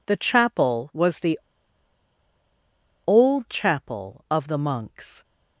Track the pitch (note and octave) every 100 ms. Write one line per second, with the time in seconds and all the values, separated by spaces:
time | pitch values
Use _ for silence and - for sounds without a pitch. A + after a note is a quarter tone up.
0 | - E3+ - - - - C3+ A#2 C3+ D3+
1 | F3 D#3+ E3+ D#3 _ _ _ _ _ _
2 | _ _ _ _ _ _ _ _ _ _
3 | - G#3+ C4 C#4 A#3 - G3+ D3 - A2
4 | F#2+ G#2+ _ D#3 C#3+ D3+ D3 B2+ A2 -
5 | - - _ _ _ _